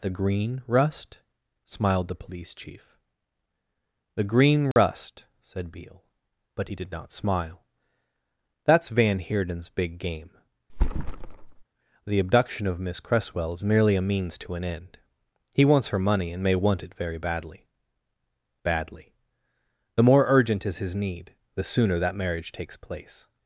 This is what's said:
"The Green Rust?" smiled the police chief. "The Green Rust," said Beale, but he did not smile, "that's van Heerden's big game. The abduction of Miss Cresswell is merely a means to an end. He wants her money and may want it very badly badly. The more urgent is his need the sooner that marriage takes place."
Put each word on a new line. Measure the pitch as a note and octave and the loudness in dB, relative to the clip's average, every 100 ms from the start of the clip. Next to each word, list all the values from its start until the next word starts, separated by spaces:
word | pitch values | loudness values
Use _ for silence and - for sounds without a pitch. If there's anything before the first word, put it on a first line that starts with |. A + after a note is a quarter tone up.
"The | G2 | -6
Green | F#2 G2 G2+ A2 C3 | -2 0 0 -2 -6
Rust?" | - A#2+ D3+ - - - _ _ _ _ | 0 2 2 -2 -18 -20 _ _ _ _
smiled | _ - G2+ F#2 F2+ | _ 0 2 2 -2
the | |
police | F2+ - F2+ E2+ | -8 -10 -12 -12
chief. | - - F2+ _ _ _ _ _ _ _ _ _ _ _ _ _ | -16 -16 -18 _ _ _ _ _ _ _ _ _ _ _ _ _
"The | - | -6
Green | G#2 A#2 C#3+ D3 | 0 4 4 4
Rust," | C#3+ A#2+ G2 - - - _ _ | 2 2 0 0 -18 -20 _ _
said | _ F#2+ F2 | _ -10 -10
Beale, | E2 - - _ _ _ _ _ | -12 -18 -20 _ _ _ _ _
but | - - | -10 -8
he | |
did | G#2 F#2+ | -8 -10
not | E2 - | -10 -12
smile, | - G2+ F2+ E2 E2 _ _ _ _ _ _ _ _ _ _ | -6 -2 -2 -4 -12 _ _ _ _ _ _ _ _ _ _
"that's | - E3 - | 4 4 4
van | A2+ A2 F#2+ | 2 4 2
Heerden's | - G#2+ F2+ E2+ E2+ | 0 -2 0 -4 -6
big | - F2 E2+ | -4 -4 -4
game. | F2+ D#2+ - _ _ _ _ - - - - - - - - - - _ _ _ | -8 -8 -12 _ _ _ _ 2 2 2 -4 -6 -10 -12 -16 -20 -20 _ _ _
The | - G2+ | -2 0
abduction | F#2 A#2+ B2 - G2+ | 4 4 2 -4 -4
of | F2 | -4
Miss | F#2 - | -6 -8
Cresswell | - A#2 - F2 E2 | 0 0 0 -6 -4
is | E2 | -4
merely | G#2 A2 G#2+ | 2 4 4
a | G2 | 2
means | F#2+ G2 F2+ - | 0 -2 -4 -10
to | - | -10
an | F2 | -6
end. | F2+ D#2+ F2 - _ _ _ _ _ | -6 -8 -14 -20 _ _ _ _ _
He | - | 2
wants | C#3 D3 - | 4 4 2
her | G2 | -2
money | F#2+ G2+ E2+ | 0 0 -2
and | F2 | -2
may | F#2+ F#2 | 2 4
want | G2+ F#2+ | 2 0
it | F2+ | -4
very | - F2 E2 | -8 -6 -4
badly | E2+ E2+ D#2+ D#2 _ _ _ _ _ _ _ _ _ _ | -4 -6 -8 -18 _ _ _ _ _ _ _ _ _ _
badly. | F2 D#2+ D#2+ - - _ _ _ _ _ _ _ _ | -2 -2 -4 -14 -20 _ _ _ _ _ _ _ _
The | - | 4
more | A#2+ C#3 A#2 | 6 6 6
urgent | C3+ A2+ G2+ | 4 4 -2
is | G2+ - | -4 -6
his | F#2+ | -6
need | F#2+ G2+ F2 - _ _ | -4 -4 -6 -14 _ _
the | - | -8
sooner | - - A2 F2 | -2 2 2 2
that | F2+ G2 | 0 -2
marriage | F#2 E2+ - | -4 -4 -8
takes | - F2 | -12 -14
place." | - - E2 - - _ _ | -14 -14 -14 -14 -20 _ _